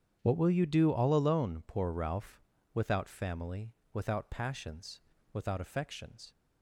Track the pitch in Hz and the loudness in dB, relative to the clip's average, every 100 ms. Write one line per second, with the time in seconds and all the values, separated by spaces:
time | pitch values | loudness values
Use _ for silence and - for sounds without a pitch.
0 | _ _ 120 160 170 180 170 160 160 - | _ _ 0 4 2 4 4 4 4 4
1 | 127 151 143 160 110 80 - 104 90 85 | 4 4 4 2 0 -4 -6 -2 -2 0
2 | 80 92 - - _ _ _ 117 107 101 | -2 -2 -6 -20 _ _ _ -4 0 0
3 | - - 95 85 85 95 113 _ _ 107 | -2 -6 -6 -4 -6 -6 -8 _ _ -6
4 | 101 104 - - 120 131 - 78 - - | -2 -4 -4 -6 -6 -6 -10 -12 -16 -20
5 | _ _ _ 107 104 95 87 135 147 - | _ _ _ -6 -2 -4 -4 -6 -6 -10
6 | - 113 - _ _ _ | -14 -16 -20 _ _ _